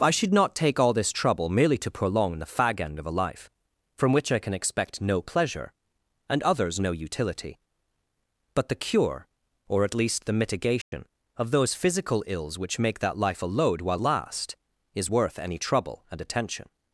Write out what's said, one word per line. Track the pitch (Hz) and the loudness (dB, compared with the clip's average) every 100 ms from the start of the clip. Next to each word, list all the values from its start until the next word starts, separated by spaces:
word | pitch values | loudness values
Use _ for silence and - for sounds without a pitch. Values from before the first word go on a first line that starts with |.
I | 156 | 4
should | 165 208 | 2 4
not | 202 190 | 4 4
take | - 156 131 | 2 2 4
all | 123 | 4
this | 110 101 | 4 0
trouble | - 135 98 82 | 0 0 2 2
merely | 98 156 127 | 4 4 2
to | - | -2
prolong | - 95 107 98 80 | -2 0 2 0 -2
the | 80 | -6
fag | - 120 98 | 0 0 0
end | 78 76 | -6 -6
of | |
a | 78 | -4
life, | 85 90 - - _ _ _ _ | -2 -2 -6 -20 _ _ _ _
from | - 131 | 0 4
which | 139 - | 4 2
I | 120 | -2
can | 104 | 0
expect | 95 - - 98 - | -2 -2 -2 -4 -2
no | 101 92 | 0 0
pleasure, | - 170 160 78 62 _ _ _ _ _ - | 0 -2 0 -4 -10 _ _ _ _ _ -4
and | 139 | -2
others | 160 156 90 85 | 0 0 0 0
no | 95 | -2
utility; | 85 78 - 110 80 78 - _ _ _ _ _ _ _ _ _ | -2 -6 -4 -4 -4 -12 -14 _ _ _ _ _ _ _ _ _
but | - - | -4 -2
the | 131 | -4
cure, | - 226 110 67 - _ _ _ _ | 0 2 2 -2 -12 _ _ _ _
or | 101 | 0
at | 101 | 2
least | 117 117 - | 2 0 -2
the | - 107 | -2 0
mitigation, | 110 90 120 120 - 69 - _ _ - | 0 -2 0 -2 -4 -12 -12 _ _ -6
of | 117 | 0
those | 143 127 | 2 2
physical | - 180 180 - 110 | 0 0 0 -2 -2
ills | 92 92 76 82 | -2 -6 -6 -8
which | 92 - | -6 0
make | 113 - | 0 0
that | 95 | -4
life | 98 101 90 | 0 -2 0
a | |
load | 90 107 151 82 | -2 0 2 0
while | 87 90 | -2 0
last, | 127 135 - - - - _ _ _ 104 | 0 0 -4 -10 -10 -12 _ _ _ -6
is | 95 | 0
worth | 117 101 - | 0 0 -2
any | 90 85 | -8 -6
trouble | - 135 87 - _ | 0 0 0 -14 _
and | 85 | -12
attention. | - 120 113 - - _ _ | -6 -6 -6 -10 -14 _ _